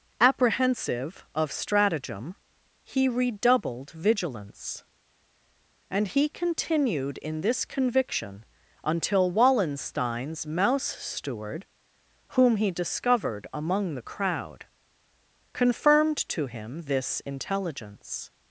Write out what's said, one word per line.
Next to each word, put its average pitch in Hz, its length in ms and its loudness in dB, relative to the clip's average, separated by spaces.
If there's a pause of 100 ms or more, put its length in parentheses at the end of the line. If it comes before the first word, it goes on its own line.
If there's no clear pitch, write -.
(180)
Apprehensive 233 1040 2 (100)
of 156 160 0
stratagem, 165 840 -2 (480)
he 262 240 0
redoubled 233 840 2
vigilance; 160 920 -2 (1040)
and 202 180 0
he 277 200 2
continued 262 920 0
in 156 220 -4
this 214 240 0
conviction 233 800 -2 (380)
until 180 460 2
Wallenstein's 156 1200 0
mouse 196 360 0
steward, 113 840 -8 (640)
whom 254 260 6
he 202 160 2
discovered 170 800 0
among 170 420 0
the 123 60 -6
crowd, 123 640 -4 (880)
confirmed 302 640 2 (120)
to 147 180 -4
him 120 360 -8
this 135 380 -2
intelligence. 139 1080 -6 (200)